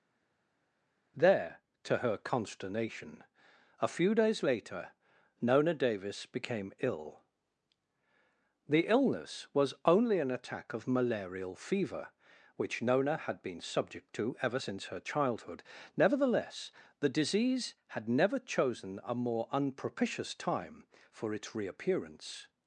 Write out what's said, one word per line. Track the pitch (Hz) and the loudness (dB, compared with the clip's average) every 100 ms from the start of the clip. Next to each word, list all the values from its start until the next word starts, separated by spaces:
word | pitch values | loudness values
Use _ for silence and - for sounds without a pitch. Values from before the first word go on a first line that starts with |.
| _ _ _ _ _ _ _ _ _ _ _ - | _ _ _ _ _ _ _ _ _ _ _ 4
There, | 170 156 82 - _ _ | 6 6 0 -10 _ _
to | - 123 | -2 0
her | 123 98 | 0 -2
consternation, | - 131 101 - 98 107 113 - 80 76 - _ - _ _ _ | 0 -2 -2 -8 -6 -4 -4 -6 -14 -18 -20 _ -20 _ _ _
a | 113 | -4
few | - 180 | 2 4
days | 220 220 220 | 4 2 2
later | 156 117 - 92 - _ _ _ _ _ | 0 0 -4 -10 -10 _ _ _ _ _
Nona | 117 135 156 | 4 6 4
Davis | 156 127 104 101 - | 2 2 0 -4 -8
became | - 127 - 113 98 - | -8 -8 -4 -4 -6 -2
ill. | 127 85 76 - _ _ _ _ _ _ _ _ _ _ _ _ _ _ - | -2 -2 -8 -14 _ _ _ _ _ _ _ _ _ _ _ _ _ _ 2
The | 151 170 | 2 4
illness | 233 247 92 73 - - | 4 4 0 -6 -14 -2
was | 143 139 - | 2 2 4
only | - 185 240 190 | 6 6 6 2
an | 135 | 2
attack | 127 - 104 - | -2 -6 -12 -8
of | 117 127 | -6 0
malarial | 127 120 110 92 92 92 | 2 2 0 -4 -6 -8
fever, | 90 - 196 143 85 - _ _ - - - | -10 -4 -2 -2 -4 -10 _ _ -20 -20 -6
which | 107 - | -4 -2
Nona | 120 131 135 156 | 2 2 2 -2
had | - 98 | -4 -6
been | - 82 | -8 -8
subject | - - - 87 _ | -4 -4 -4 -10 _
to | - 110 - | -4 -4 -2
ever | 127 127 | -2 -2
since | - 98 - | -4 -8 -8
her | 92 | -10
childhood; | - 151 135 113 - 82 - - - | -4 0 0 -2 -8 -14 -14 -20 -10
nevertheless, | - 175 262 269 185 101 - - - - _ | 4 4 6 4 2 0 -12 -14 -16 -20 _
the | 143 | 0
disease | 139 143 202 247 254 - - _ | 2 2 2 2 0 -4 -12 _
had | 120 110 | -8 0
never | 123 196 262 | 4 4 2
chosen | - - 139 110 98 98 | -2 0 0 0 -8 -8
a | 95 | -4
more | 123 120 113 - | -2 0 -2 0
unpropitious | 139 139 131 120 - 247 - - | 0 0 -2 -8 -2 -2 -2 -8
time | - - 131 82 78 - - - | -6 -2 -2 -4 -14 -20 -20 -20
for | - 113 | -8 -6
its | 107 - | -4 -6
reappearance. | 110 98 - - 175 80 78 - - - _ | -6 -6 -4 0 0 -2 -14 -14 -14 -18 _